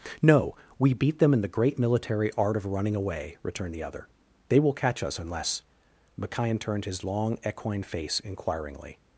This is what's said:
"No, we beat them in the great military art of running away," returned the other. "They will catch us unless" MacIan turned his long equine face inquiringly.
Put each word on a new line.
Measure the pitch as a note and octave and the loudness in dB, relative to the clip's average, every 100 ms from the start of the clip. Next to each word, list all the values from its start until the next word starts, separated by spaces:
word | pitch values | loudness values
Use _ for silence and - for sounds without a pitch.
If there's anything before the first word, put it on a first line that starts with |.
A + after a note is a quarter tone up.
| - - | -14 4
"No, | D#3 D3 D2 - - - | 6 6 4 -8 -20 2
we | C3+ | 2
beat | B2+ C3+ D#3 | 4 0 4
them | D3+ | 6
in | C3 | 6
the | G2 | 2
great | - B2+ C#3+ | 2 0 2
military | A#2+ A#2+ - G#2+ G#2+ - | 2 2 0 -2 0 0
art | G#2 G#2+ | 0 0
of | |
running | G2 G2 G#2 | -2 -2 -2
away," | G#2 G2 D#2+ D2+ - | -2 -2 -4 -10 -10
returned | - - F2+ | -10 -6 -8
the | E2 | -6
other. | D2+ - - _ _ _ _ | -8 -10 -16 _ _ _ _
"They | B2 | 4
will | D3+ | 4
catch | C3+ C3 A#2+ | 2 -2 0
us | D#2 - | -4 -6
unless" | E2+ E2+ - - _ _ _ _ _ - | -8 -6 -4 -6 _ _ _ _ _ -10
MacIan | G2+ - A#2 A2 | -6 -2 0 0
turned | - G#2 | -2 -4
his | G2+ F#2 | -4 -6
long | G2 G2+ A2 A#2 G#2+ | -4 -2 -2 -2 -6
equine | - A2+ G2+ | -6 -6 -4
face | F#2+ F2 - - | -4 -6 -4 -6
inquiringly. | - F2+ - D#2+ D2 C#2 D2 - _ | -6 -6 -4 -4 -8 -10 -16 -18 _